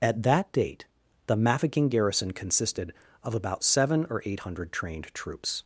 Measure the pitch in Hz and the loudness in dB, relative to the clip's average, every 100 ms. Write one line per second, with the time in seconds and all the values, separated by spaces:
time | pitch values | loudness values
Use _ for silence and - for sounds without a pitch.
0 | 117 110 120 156 196 139 85 69 - _ | 2 2 4 4 4 0 0 -4 -20 _
1 | _ _ - 110 117 135 156 151 143 117 | _ _ 0 4 4 4 2 2 2 4
2 | 101 - 95 - 92 - 113 - 85 - | 2 0 -4 -6 -2 0 0 -4 -8 -10
3 | - _ 127 113 95 92 - 139 135 156 | -20 _ -4 -4 -2 -2 2 2 2 2
4 | 165 110 104 98 95 87 82 - 87 80 | 0 -4 -4 -6 -6 -8 -6 -6 -6 -8
5 | 76 - - 69 - - | -10 -10 -10 -8 -8 -8